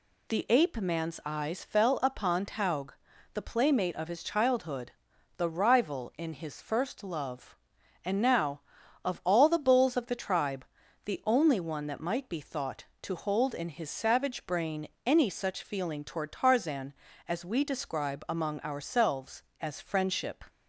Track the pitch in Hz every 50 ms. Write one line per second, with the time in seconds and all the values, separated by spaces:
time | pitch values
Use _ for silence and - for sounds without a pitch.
0 | _ _ _ _ _ _ 220 214 - - 226 277 330 349 - 220 196 180 170 160
1 | 160 165 - - - 151 151 151 147 151 180 - - _ - 214 214 247 269 -
2 | - 262 262 - 208 185 170 180 202 - - - 208 185 160 143 139 139 - _
3 | _ _ - - - _ _ 214 196 - - 226 254 311 294 233 190 180 - -
4 | 170 165 175 - - - - 208 226 262 254 226 - 165 143 127 123 - _ _
5 | _ _ _ _ _ _ _ - 175 170 160 170 196 226 254 254 208 156 143 131
6 | 123 - _ - 165 160 151 - 170 151 - - - - 220 233 269 262 - -
7 | - 190 175 156 143 131 127 127 - - - _ _ _ _ _ _ _ _ _
8 | _ 185 190 196 226 254 262 208 160 143 143 147 _ _ - - - - - _
9 | _ 185 175 - _ 180 196 233 277 311 339 320 277 262 254 254 262 262 247 247
10 | 233 - 247 240 - - 190 170 147 139 135 131 - _ _ _ _ _ _ _
11 | _ - 202 - _ 214 226 277 320 320 254 190 170 165 156 151 147 147 143 -
12 | 156 170 202 277 262 _ 175 156 - _ - 156 139 131 113 - - _ _ _
13 | - - 190 - - 208 196 220 254 269 - - 165 170 143 - 165 143 - -
14 | - 220 233 254 262 277 247 - _ - 180 170 165 160 156 151 151 - _ _
15 | _ - 302 339 269 196 - - - 190 185 - - - 214 190 185 170 151 147
16 | 147 - - 165 151 147 - - - 254 262 233 185 165 143 139 135 139 - _
17 | - - - - - - 175 170 - 175 214 262 285 - 277 254 - - - 156
18 | 147 143 139 147 - - 165 165 160 151 151 151 - 156 143 143 - - - 247
19 | 226 175 143 135 131 - - - _ _ _ _ - 151 147 - - - - 190
20 | 190 190 - - - 113 - _ - - _ _ _